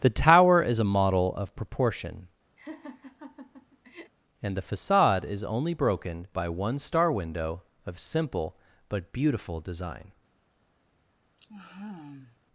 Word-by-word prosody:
The 130 - +6
tower 175 +7 +8
is 120 -5 0
a 100 -3 +1
model 95 -2 +2
of 100 -2 -8
proportion, - - -4 2.2
and 100 -2 -5
the 95 - -4
facade 195 - +3
is 100 0 -7
only 130 +12 -3
broken 90 - -2
by 85 -2 -4
one 100 +11 -4
star 165 +3 +1
window 80 - -5 0.2
of 90 0 -10
simple 155 - -2 0.3
but 100 -4 -6
beautiful 125 - -2
design. 90 -1 -11
100 Hz, 105 wpm, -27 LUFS, 90-145 Hz, 2.2 s, tower